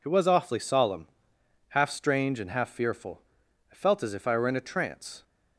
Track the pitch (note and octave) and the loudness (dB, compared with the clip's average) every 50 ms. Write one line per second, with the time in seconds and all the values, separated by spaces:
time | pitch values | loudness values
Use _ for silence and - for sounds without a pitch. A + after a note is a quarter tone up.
0 | _ C#3+ E3+ G3 E3+ F#3 F3+ E3+ - - B2 G#2+ - - C3+ C3+ B2 G#2 F#2 E2 | _ 2 2 4 6 6 4 4 4 0 -4 -4 -2 0 2 2 2 2 0 -6
1 | D#2+ _ _ _ _ _ _ _ _ _ _ _ _ _ - C#3+ C#3+ C#3+ - - | -12 _ _ _ _ _ _ _ _ _ _ _ _ _ 0 0 0 0 -2 -2
2 | - D3 C#3 C3+ C3+ C3+ C3+ A#2 G2+ F2+ - B2+ A#2+ - - - A#2+ A#2 G#2+ - | 0 0 2 2 0 -2 -2 -4 -6 -6 -4 -4 -4 -4 -4 -4 -2 -2 -2 -4
3 | - G2 - _ _ _ _ _ _ _ _ _ _ _ - - - F#3+ G#3 G3+ | -10 -14 -14 _ _ _ _ _ _ _ _ _ _ _ -16 -2 0 0 2 2
4 | - A2 G2+ G2 - B2 A#2 A#2 A#2+ B2 C3 B2+ - - - F#3 D3+ F#2 C#2 _ | -2 -6 -6 -4 -2 -2 0 0 0 0 -2 -4 -6 -4 -4 -4 -4 -4 -8 _
5 | - - - - _ _ _ _ _ _ _ | -16 -18 -18 -18 _ _ _ _ _ _ _